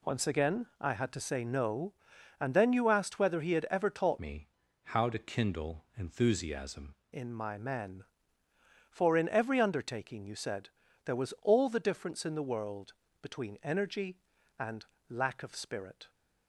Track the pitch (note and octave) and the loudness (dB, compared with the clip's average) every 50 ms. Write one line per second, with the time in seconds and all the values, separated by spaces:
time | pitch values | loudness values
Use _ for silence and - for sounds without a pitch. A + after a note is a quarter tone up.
0 | _ - C#3+ B2+ - D#3+ C#3 D3 C#3+ D3 F#3 A#3+ A#3 _ _ _ - C#3+ A#2+ G2 | _ -2 -2 0 0 0 2 4 2 2 2 -2 -4 _ _ _ -2 -2 -2 -2
1 | C3 - - C#3 - - D3+ B2+ A#2 A#2 B2 C3+ B2 G#2+ G#2+ B2+ E3+ G3+ _ _ | -4 -6 -6 -8 -4 -4 -2 -2 -2 -2 0 0 0 0 0 -2 -6 -8 _ _
2 | _ _ - - - - - _ D3 C3+ B2+ F3 A3+ B3 B3 B3 A#3+ A3 G#3+ G3+ | _ _ -20 -20 -20 -20 -6 _ -4 4 6 6 6 8 6 4 6 6 4 4
3 | F#3 - - - G3+ F#3+ E3 E3+ D3+ F3 E3+ D#3+ - - - F#3+ G#3 G3 - - | 2 -2 0 2 2 2 4 0 0 2 2 2 2 0 -2 0 0 -2 0 2
4 | G3 E3+ - - D#2+ D2 C#2+ D2+ D2+ _ _ _ _ _ _ _ _ - - A2+ | 2 2 2 0 -6 -8 -8 -10 -12 _ _ _ _ _ _ _ _ 0 2 2
5 | A#2 A#2+ A2+ A2 - - - B2 A2+ G2+ E2+ E2 D#2 D#2+ E2+ D#2+ _ _ _ - | 2 2 0 -4 -8 -4 0 2 2 2 0 -2 -4 -6 -6 -10 _ _ _ -8
6 | F#2 D#2+ - - A#2+ A#2+ G#2+ E2 - D#2 D2 C2+ C2+ C#2 - D#2 C#2+ C#2+ - _ | -8 -8 0 4 4 4 4 2 -2 -4 -6 -6 -8 -10 -12 -12 -14 -14 -16 _
7 | _ _ - C#3+ B2 A#2+ A#2+ A2 A2 G#2+ G#2 G2+ G#2+ C3 C3+ A#2+ G#2+ F#2+ F#2 F#2 | _ _ -10 -8 -8 -6 -6 -6 -6 -6 -6 -6 -6 -4 -4 -4 -6 -8 -10 -14
8 | F#2 _ _ _ _ _ _ _ _ _ _ _ _ _ - - _ _ _ - | -18 _ _ _ _ _ _ _ _ _ _ _ _ _ -20 -20 _ _ _ 2
9 | F3+ E3 D#3+ E3 D#3+ E3+ - A3 A#3 B3+ C4+ B3+ A3+ G3+ E3+ C#3 - - C3 A2 | 4 6 6 4 4 4 4 4 4 4 4 4 4 4 2 -2 -4 -4 -8 -8
10 | - - B2 G#2+ G2 G2+ G#2 - - B2 G2+ G2 G2 - _ _ _ _ _ _ | -8 -10 -12 -10 -10 -10 -10 -6 -4 -4 -4 -4 -6 -12 _ _ _ _ _ _
11 | _ - B2+ A#2+ C3 - - - - G#3 G#3 B3 C4+ C4 A3 A#3 - G#3 F3 - | _ -4 -2 0 -2 -4 -4 -2 4 6 6 6 6 2 0 0 0 0 -2 -2
12 | - F3+ D#3 - - E3+ D#3 D3+ C#3+ C3 A#2+ A2 G#2 G#2 G2+ G2+ G2 - - _ | -6 -8 -8 -6 -6 -4 -4 -4 -2 -2 -2 -2 -2 -4 -8 -10 -12 -16 -20 _
13 | _ _ _ _ - - - - B2 G#2 G#2 - - D3 D#3 F#3+ G3+ G3 - G#3 | _ _ _ _ -14 -12 -8 -8 -8 -8 -8 -8 -4 -2 -2 -2 -2 -4 -4 -6
14 | G3 F#3+ F#3 _ _ _ _ _ _ _ _ - A#2+ A2 A2+ A2 - _ _ _ | -6 -8 -10 _ _ _ _ _ _ _ _ -8 -8 -6 -6 -10 -12 _ _ _
15 | _ _ A#2+ A#2 C3 C3 B2+ - - - - - - _ A#2+ G#2 F#2+ F2+ - _ | _ _ -2 0 0 0 0 -4 -12 -12 -12 -14 -10 _ -8 -8 -8 -10 -14 _
16 | - - _ _ _ _ _ _ _ | -20 -20 _ _ _ _ _ _ _